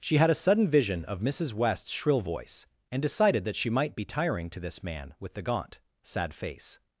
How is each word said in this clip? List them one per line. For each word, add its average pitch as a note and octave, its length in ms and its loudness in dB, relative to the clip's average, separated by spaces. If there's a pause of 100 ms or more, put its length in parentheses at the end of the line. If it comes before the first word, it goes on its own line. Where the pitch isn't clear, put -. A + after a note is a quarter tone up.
She D#3 140 2
had D#3+ 140 6
a C#3+ 100 4
sudden G#3 260 4
vision G2+ 380 2
of F#2 160 -6
Missus C3+ 320 0
West's G#2+ 380 0
shrill C#3 300 2
voice, E2 440 -4 (260)
and C3+ 120 -2
decided C#3 420 2
that G#2 100 -2
she - 140 -2
might C3 260 0
be G#2 100 -4
tiring A2 440 -2
to F2+ 100 -10
this E2+ 220 -6
man D2 380 -8
with F#2+ 160 -10
the G2 80 -8
gaunt, G#2 360 -4 (220)
sad E2+ 320 -4
face. - 460 -6 (200)